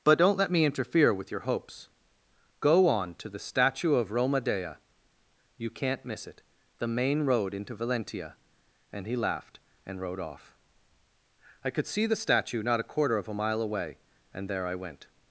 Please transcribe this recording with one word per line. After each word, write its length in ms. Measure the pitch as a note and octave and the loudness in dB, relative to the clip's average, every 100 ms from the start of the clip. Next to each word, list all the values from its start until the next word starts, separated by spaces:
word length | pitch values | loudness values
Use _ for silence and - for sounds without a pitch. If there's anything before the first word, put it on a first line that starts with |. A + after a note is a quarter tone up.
"But 140 | - D3+ | 6 6
don't 200 | F3+ F#3+ | 6 4
let 140 | F#3+ | 2
me 140 | F3 | 2
interfere 480 | D3+ C3+ A#2+ E3+ C3+ | 2 0 0 4 4
with 160 | G2 G2 | 4 -4
your 120 | G2+ | -6
hopes. 480 | B2+ A#2+ - - - _ _ _ _ _ _ _ | -2 -2 -4 -20 -20 _ _ _ _ _ _ _
Go 280 | C#3+ E3+ F3+ | 4 6 6
on 280 | A2 F2+ | 2 -2
to 140 | E2+ G#2 | -8 -10
the 100 | G2 | -10
Statue 540 | - - C3 - E3+ | -4 2 2 2 2
of 180 | C3+ F#2+ | 2 2
Roma 300 | A2+ C3 C#3 | 0 0 0
Dea. 320 | B2 G2+ F2 D2 _ _ _ _ _ _ _ _ | 0 -2 -4 -10 _ _ _ _ _ _ _ _
You 120 | A2+ | -8
can't 360 | - C3+ C3+ | -4 -4 -4
miss 200 | B2+ G#2+ | -6 -10
it. 160 | - - _ _ _ _ | -10 -18 _ _ _ _
The 80 | A#2 | -2
main 340 | A#2 C3 D3+ | 0 0 0
road 320 | C#3+ A#2+ G2 | 2 2 0
into 220 | G2 G#2 | -4 -8
Valentia!" 600 | G#2 A#2+ B2 G#2 G2 D#2 - _ _ _ _ _ | -6 -2 -2 -4 -8 -10 -14 _ _ _ _ _
and 140 | G#2 | -10
he 100 | G2 | -4
laughed 440 | A#2+ G2+ E2 - - _ _ | -2 -2 -2 -8 -20 _ _
and 160 | - F#2+ | -12 -6
rode 180 | F#2 F#2 | -6 -6
off. 380 | E2 C#2+ - _ _ _ _ _ _ _ _ _ - _ | -8 -10 -20 _ _ _ _ _ _ _ _ _ -20 _
I 60 | C3 | -4
could 160 | D#3+ | -4
see 220 | - G#3 A3 | -4 -2 0
the 80 | |
statue 480 | G#3+ - A#2+ - A#2 | 0 2 0 0 -4
not 160 | A2 A2+ | 0 0
a 40 | |
quarter 340 | - - C#3+ A2 | 0 -2 0 0
of 120 | G#2 | -2
a 40 | |
mile 280 | G#2 G#2+ A2 | -4 -2 -2
away, 380 | A2 G#2 E2+ C#2 _ _ _ | -2 -2 -6 -10 _ _ _
and 160 | F#2+ G2 | -10 -6
there 160 | F#2+ | -4
I 80 | F2+ | -4
went. 340 | F2+ F#2 C#2+ - _ _ | -4 -8 -12 -20 _ _